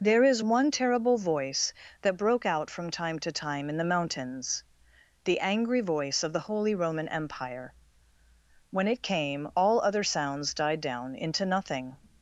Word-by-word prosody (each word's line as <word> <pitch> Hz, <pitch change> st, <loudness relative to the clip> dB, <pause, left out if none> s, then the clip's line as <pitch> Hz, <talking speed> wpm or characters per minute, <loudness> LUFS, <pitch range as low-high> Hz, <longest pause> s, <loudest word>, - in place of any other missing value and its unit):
There 220 Hz, +4 st, +7 dB
is 265 Hz, -4 st, +6 dB
one 235 Hz, +6 st, +4 dB
terrible 245 Hz, -2 st, +3 dB
voice 145 Hz, -8 st, 0 dB, 0.3 s
that 195 Hz, -2 st, +2 dB
broke 225 Hz, +5 st, +2 dB
out 155 Hz, -1 st, 0 dB
from 175 Hz, -2 st, -7 dB
time 165 Hz, -1 st, -3 dB
to 170 Hz, +1 st, -4 dB
time 145 Hz, -2 st, -4 dB
in 150 Hz, -, -4 dB
the 165 Hz, -, 0 dB
mountains 135 Hz, -8 st, -1 dB, 0.6 s
the 180 Hz, -2 st, +3 dB
angry 230 Hz, +5 st, +2 dB
voice 150 Hz, -5 st, 0 dB
of 160 Hz, -, -3 dB
the 175 Hz, -, -1 dB
Holy 215 Hz, +1 st, -1 dB
Roman 160 Hz, -4 st, -1 dB
Empire. 130 Hz, -5 st, -6 dB, 1.0 s
When 190 Hz, +2 st, +1 dB
it 245 Hz, +2 st, 0 dB
came 145 Hz, -5 st, -2 dB
all 205 Hz, +6 st, +5 dB
other 205 Hz, 0 st, +2 dB
sounds 145 Hz, -4 st, 0 dB
died 155 Hz, 0 st, 0 dB
down 130 Hz, -2 st, -5 dB
into 185 Hz, +4 st, -1 dB
nothing. 140 Hz, -9 st, -2 dB
170 Hz, 160 wpm, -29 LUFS, 145-210 Hz, 1.0 s, There